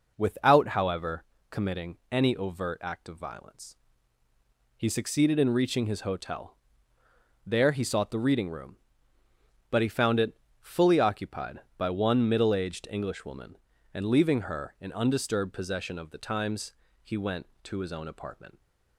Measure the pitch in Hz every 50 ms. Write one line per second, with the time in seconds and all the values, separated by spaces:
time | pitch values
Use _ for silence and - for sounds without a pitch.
0 | _ _ _ - 104 104 - - - 131 143 147 127 135 - 107 95 92 87 85
1 | 85 82 82 82 _ _ _ _ _ _ - - 101 95 90 90 85 87 85 _
2 | _ _ 123 127 131 127 120 - 95 95 87 85 95 87 85 - - 87 85 _
3 | _ 87 82 85 85 71 64 - - - _ - - - - _ _ _ _ _
4 | _ _ _ _ _ _ _ _ _ _ _ _ _ _ _ _ - 110 - 123
5 | 110 - - 147 151 151 156 151 143 127 117 123 127 127 - 131 117 104 104 101
6 | - 98 95 92 - - 82 - 57 - _ _ _ _ _ _ _ _ _ _
7 | _ _ _ _ _ _ _ _ _ 98 110 117 127 147 143 139 120 - - 107
8 | 104 - - 110 117 135 139 123 98 87 82 73 65 69 87 _ _ _ _ _
9 | _ _ _ _ _ _ _ _ _ _ _ _ _ _ - 117 113 110 - -
10 | 120 117 117 117 113 107 - _ _ _ _ _ _ - - - 175 175 175 151
11 | 120 104 104 - 98 - - - 65 60 69 - - _ _ - 92 90 90 95
12 | 107 110 120 123 117 110 113 110 117 110 104 95 92 92 87 - - - - 101
13 | 101 95 87 - - - 67 67 62 50 - _ _ _ _ _ _ _ - 101
14 | 95 107 120 139 170 160 147 120 90 92 85 73 71 - _ _ 92 95 78 101
15 | 117 127 135 131 - - 113 101 98 92 - - 95 90 95 90 - - 92 85
16 | 82 82 - - - - 110 107 107 107 107 101 - - _ _ _ _ _ _
17 | _ - 113 107 98 101 92 85 - _ _ _ _ - 107 98 95 85 82 80
18 | 80 80 76 - - 67 - _ - - - _ _ _ _ _ _ _ _